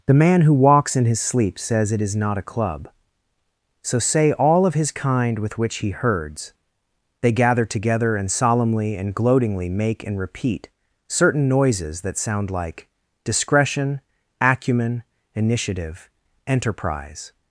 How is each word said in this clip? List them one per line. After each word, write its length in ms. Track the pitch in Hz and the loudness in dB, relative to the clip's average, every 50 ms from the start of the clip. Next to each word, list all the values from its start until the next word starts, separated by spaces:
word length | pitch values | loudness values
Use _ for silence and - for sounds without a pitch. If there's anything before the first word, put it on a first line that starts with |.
| _ | _
The 60 | - 135 | 4 4
man 260 | 143 156 175 180 180 | 6 6 6 6 6
who 120 | 160 156 151 | 6 4 4
walks 420 | 131 131 139 143 143 143 - - | 6 6 6 6 6 4 2 -2
in 100 | 135 123 | 0 0
his 160 | 113 113 - | 2 0 -2
sleep 380 | - - - 127 110 95 - - | -4 -2 0 0 0 0 -2 -6
says 320 | - - 117 110 107 101 | -6 -2 0 0 0 0
it 100 | 113 104 | -2 -2
is 140 | 107 98 101 | -2 -4 -2
not 220 | 107 104 104 104 | -2 -2 -2 -4
a 100 | 98 - | -4 -8
club. 420 | - - 120 110 92 78 71 76 - _ _ _ _ _ _ _ _ _ _ _ _ _ _ _ _ _ _ - | -6 -6 -4 -4 -4 -6 -10 -14 -18 _ _ _ _ _ _ _ _ _ _ _ _ _ _ _ _ _ _ -8
So 160 | - - 120 | -4 -2 -2
say 320 | - - - 156 156 151 | 0 0 2 2 2 2
all 340 | 135 - 131 147 165 180 190 | 2 4 4 4 4 4 2
of 80 | 185 151 | 2 0
his 180 | 151 156 143 | 0 -4 -4
kind 460 | _ - - 135 131 127 123 120 113 | _ -4 -2 0 0 2 0 0 -2
with 220 | 107 104 107 - - | -2 -4 -6 -2 -2
which 180 | 113 113 - | -4 -2 -2
he 140 | - - 104 | -4 -6 -6
herds. 640 | 92 - - 123 107 87 78 76 76 - - - _ _ _ _ _ _ _ _ _ _ _ _ _ _ | -4 -2 -2 0 0 0 -4 -8 -12 -14 -16 -18 _ _ _ _ _ _ _ _ _ _ _ _ _ _
They 100 | - 120 | -2 0
gather 340 | 110 120 120 120 123 120 113 | 2 4 2 2 4 2 0
together 500 | 101 - 110 98 117 113 113 117 113 110 | -2 -4 -4 -2 0 0 0 0 0 0
and 160 | 101 98 92 | -2 -2 -4
solemnly 640 | - - 131 117 117 120 117 113 113 110 107 107 107 | -2 0 2 2 2 2 2 0 0 0 -2 -4 -4
and 180 | 90 98 101 98 | -4 -6 -6 -4
gloatingly 560 | - 110 123 131 135 120 107 101 92 90 87 | 0 2 4 4 4 2 0 -2 -4 -4 -4
make 340 | 92 101 107 110 113 _ - | -4 -2 -2 -2 -4 _ -6
and 160 | - 101 98 | -8 -6 -6
repeat 500 | 95 - - - - 131 95 - - _ _ _ _ _ _ _ _ | -6 -8 -8 -6 -4 -4 -4 -4 -8 _ _ _ _ _ _ _ _
certain 400 | _ - - 175 175 - 147 139 | _ -2 2 2 2 2 2 0
noises 540 | 131 131 135 139 131 113 95 82 76 78 85 | 2 2 2 2 2 0 -2 -6 -8 -10 -8
that 160 | - 95 90 | -8 -8 -6
sound 320 | - - 117 104 104 101 95 | -6 -6 -4 -4 -4 -4 -4
like 380 | 95 90 85 82 - - - _ _ _ _ _ _ _ _ | -4 -4 -6 -6 -10 -14 -20 _ _ _ _ _ _ _ _
"discretion," 760 | 117 110 - - - 147 143 143 - - 143 139 139 143 139 _ _ _ _ _ _ _ _ | -4 -4 -4 -2 2 4 4 4 2 -2 -4 -4 -4 -6 -8 _ _ _ _ _ _ _ _
"acumen," 600 | 120 127 131 - - - 120 120 117 117 120 120 - _ _ _ _ _ _ | 2 2 2 2 0 -2 0 0 0 -2 -4 -6 -10 _ _ _ _ _ _
"initiative," 760 | 107 107 110 120 113 - - 95 90 85 80 82 - - _ _ _ _ _ _ _ _ | -2 0 0 0 -2 -2 -6 -6 -6 -8 -10 -12 -16 -20 _ _ _ _ _ _ _ _
"enterprise." 840 | - 135 127 - 117 92 - - 87 76 71 71 76 78 - - - _ _ _ _ | -2 -2 -2 -2 -2 -6 -4 -4 -4 -4 -4 -8 -14 -18 -18 -20 -20 _ _ _ _